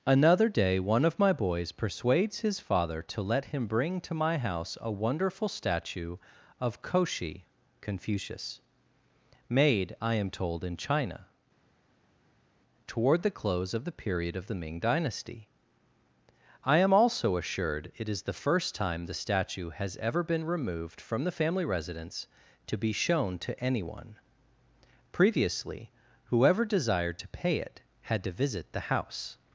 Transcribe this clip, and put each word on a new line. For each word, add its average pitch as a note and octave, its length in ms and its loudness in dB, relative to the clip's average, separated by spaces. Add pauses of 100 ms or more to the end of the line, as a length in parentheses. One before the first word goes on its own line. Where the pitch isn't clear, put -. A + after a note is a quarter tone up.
Another E3 420 6
day F#2+ 300 4
one G#2+ 260 4
of E3 140 0
my G3 120 6
boys F2 400 0
persuades C3 680 0
his G#3 200 -2
father E2+ 440 0
to - 180 -6
let A2+ 240 0
him C3 220 -4
bring D3 340 0
to - 140 -6
my D#3 240 0
house F2+ 420 -2
a A#2 80 -4
wonderful C3+ 580 0
statue F2 720 -2 (420)
of B2 220 -4
Koshi F#2 640 -2 (380)
(Confucius), - 800 -4 (880)
made, A#2+ 540 2
I A2+ 140 0
am G2+ 160 0
told, E2+ 320 -2
in F2 120 -4
China, F#2+ 520 -4 (1600)
toward C#3 340 2
the G3+ 80 0
close F#2 460 -2
of A#2 80 -4
the E3+ 80 -6
period E2+ 440 -2
of F#2 120 -6
the A2 80 -4
Ming E2 240 -6
dynasty. A#2 680 -2 (1160)
I C#3+ 140 4
am F#3+ 140 6
also F#3+ 460 4
assured D#2+ 580 -2
it G#2+ 140 -6
is G2+ 140 -4
the F#2 100 -4
first E3+ 400 -2
time E2+ 320 -2
the F2 80 -8
statue F#2 560 -2
has F#2+ 280 -6
ever C3+ 260 -2
been D#3+ 220 -2
removed G2 540 -4
from B2 260 -4
the F3 60 -2
family E3+ 340 0
residence E2+ 600 -4 (400)
to - 100 -2
be A2 160 0
shown G#2 460 0
to - 260 -6
anyone. G#2+ 520 -2 (960)
Previously, A2 800 0 (340)
whoever D#3+ 400 6
desired G#2 540 0
to - 100 -14
pay E3+ 300 -2
it - 240 -8 (220)
had G#2+ 200 -2
to F#2 80 -4
visit G#2 400 -4
the - 160 -6
house. - 480 -4 (200)